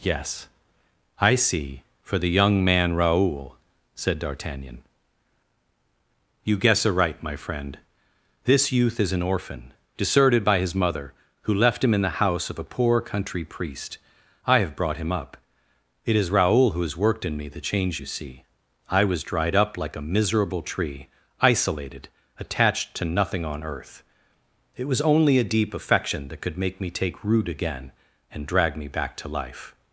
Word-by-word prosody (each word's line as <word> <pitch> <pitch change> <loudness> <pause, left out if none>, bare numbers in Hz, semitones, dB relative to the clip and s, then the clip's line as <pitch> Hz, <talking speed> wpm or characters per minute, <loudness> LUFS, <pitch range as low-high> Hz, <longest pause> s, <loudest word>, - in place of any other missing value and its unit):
"Yes, - - -3 0.7
I 125 - +6
see, 75 - 0 0.2
for - - -2
the 90 - 0
young 100 +1 +4
man 90 -2 +4
Raoul," 85 -4 +1 0.3
said - - -2
D'Artagnan. 65 -3 -8 1.6
"You 105 -1 0
guess 110 +1 +5
aright, 90 -6 +1
my 75 -2 -6
friend; 70 -2 -8 0.7
this 135 +2 +5
youth 120 -2 +1
is 95 -3 +1
an 90 - 0
orphan, 70 -9 -5 0.2
deserted 135 -5 +4
by 100 -1 +4
his 90 -1 -2
mother, 85 -7 -2 0.3
who 105 - -1
left 115 +4 +3
him 120 -4 +4
in 100 - +2
the 95 -3 -1
house 90 -4 0
of - - -9
a - - -10
poor 120 -1 +3
country 100 -6 -5
priest. 75 -4 -9 0.5
I 130 0 +7
have 90 - -1
brought 80 -3 -2
him 80 +1 -4
up. 90 -4 -6 0.7
It 115 - +1
is 100 -4 +1
Raoul 105 +5 +5
who 90 - -4
has 80 -2 -4
worked 110 +3 +1
in 80 -4 -4
me 75 0 -8
the 70 - -12
change 95 -5 -2
you - - -11
see; 65 -4 -9 0.4
I 95 +2 +3
was 90 -5 0
dried 85 +2 -1
up 105 +1 +2
like 75 0 -6
a 75 +2 -7
miserable 100 -3 +1
tree, 70 -8 -6 0.3
isolated, 70 -3 +2 0.3
attached - - +1
to 90 - -3
nothing 90 +1 -1
on 75 0 -6
earth; 70 -4 -10 0.7
it 125 - -5
was 140 0 0
only 150 -3 +5
a 120 - -1
deep 110 -1 +1
affection 70 -1 0
that - - -12
could 80 - -6
make 95 0 -3
me 95 -2 -4
take 90 +4 -4
root 110 -3 +2
again 75 -5 -6 0.4
and 75 -1 -9
drag 85 -4 +2
me 75 -1 -8
back - - -5
to 75 - -9
life. 70 -4 -8
90 Hz, 170 wpm, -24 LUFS, 75-105 Hz, 1.6 s, I